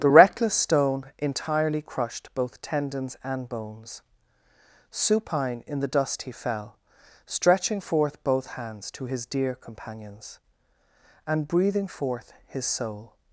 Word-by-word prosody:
The 140 - +6
reckless 195 +9 +10
stone 135 -3 +3
entirely 155 +2 0
crushed 120 -6 -6
both 125 -1 -4
tendons 140 -3 -4
and 130 -1 -5
bones; 110 -1 -9 0.9
supine 140 - +1
in 145 -2 -4
the 140 - -1
dust 135 -1 0
he 130 - -9
fell, 115 -3 -6 0.5
stretching 185 +3 +3
forth 150 -4 0
both 130 -1 0
hands 110 -4 -8
to 130 - -7
his 125 -2 -4
dear 135 -1 -1
companions, 110 -3 -13 0.9
and 155 -1 -1
breathing 195 +3 +2
forth 125 -8 -5
his 130 -2 -5
soul. 110 -3 -3
135 Hz, 125 wpm, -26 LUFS, 120-155 Hz, 0.9 s, reckless